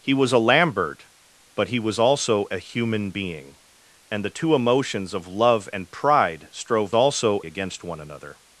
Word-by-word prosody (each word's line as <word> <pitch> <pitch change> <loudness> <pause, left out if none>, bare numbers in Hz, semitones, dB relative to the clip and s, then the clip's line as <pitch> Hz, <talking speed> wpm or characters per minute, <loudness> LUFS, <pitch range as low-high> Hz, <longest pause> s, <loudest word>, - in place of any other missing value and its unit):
He 135 - +2
was 135 -1 +2
a - - +6
Lambert, 135 +8 +3 0.5
but - - -2
he 125 - -1
was 110 -1 -3
also 115 -4 +2
a - - -4
human 110 0 -4
being, 85 -8 -9 0.5
and 105 -1 -5
the 100 - -4
two 160 -1 +1
emotions 120 - 0
of 90 - -7
love 110 +2 +2
and 95 -4 -9
pride 80 - +1
strove 110 -3 -3
also 115 -4 +2
against 90 +3 -8
one 85 -3 -10
another. 75 -2 -17
105 Hz, 165 wpm, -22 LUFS, 90-125 Hz, 0.5 s, a